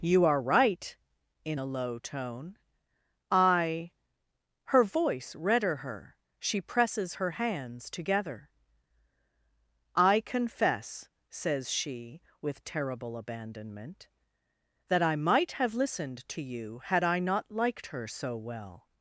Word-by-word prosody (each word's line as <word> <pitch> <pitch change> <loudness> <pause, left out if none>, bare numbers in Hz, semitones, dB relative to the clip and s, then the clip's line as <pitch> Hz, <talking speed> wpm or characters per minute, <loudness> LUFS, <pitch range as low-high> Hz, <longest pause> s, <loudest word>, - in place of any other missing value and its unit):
"You 180 +1 +6
are 145 -3 +4
right!" 195 - +3 0.5
(in 155 -2 -3
a 135 - -4
low 125 -3 -4
tone) 135 - -8 0.8
"I" 170 -3 +4 0.8
Her 255 -3 +7
voice 200 - -1
redder 185 - +2
her, 115 -8 -10 0.2
she 205 - 0
presses 215 -2 0
her 185 -2 -2
hands 140 - -4
together. 175 - -2 1.4
"I 195 +4 +7
confess," 240 0 -1 0.2
says 140 -8 -3
she, 125 +2 -3 0.2
with 145 -2 -5
terrible 125 -5 -5
abandonment, 110 - -11 0.8
"that 180 -1 +4
I 160 -2 +4
might 215 - +3
have 250 -4 0
listened 155 - -3
to 160 - -6
you 120 -2 -9
had 180 -2 +3
I 175 +1 +3
not 190 +4 -1
liked 235 +2 -1
her 125 -5 -8
so 120 +2 -6
well." 110 -5 -11
160 Hz, 120 wpm, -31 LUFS, 125-195 Hz, 1.4 s, Her